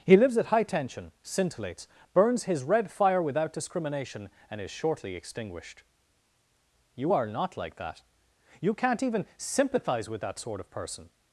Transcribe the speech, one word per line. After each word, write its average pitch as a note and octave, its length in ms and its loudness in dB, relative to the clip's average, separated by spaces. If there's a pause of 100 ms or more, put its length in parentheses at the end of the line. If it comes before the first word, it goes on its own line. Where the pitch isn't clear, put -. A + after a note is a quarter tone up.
He F#3+ 120 12
lives A#3+ 200 6
at G3+ 100 2
high G3+ 160 4
tension, A#2+ 480 -4 (120)
scintillates, A#2 640 -4 (260)
burns A3+ 300 4
his D#3 200 -2
red G3 280 2
fire F#3+ 300 4
without D3+ 320 -2
discrimination C#3+ 760 -6 (200)
and G#2+ 100 -8
is F#2 120 -8
shortly A#2+ 440 -4
extinguished. F2 680 -12 (1120)
You D3 180 0
are C#3 160 2
not C#3 300 -4
like E2+ 180 -8
that. E2 280 -10 (580)
You G3 120 0
can't B3 300 0
even A3+ 220 -2 (120)
sympathize D3 720 -2
with A2 120 -8
that - 180 -8
sort G2+ 220 -8
of - 100 -14
person. - 380 -10 (240)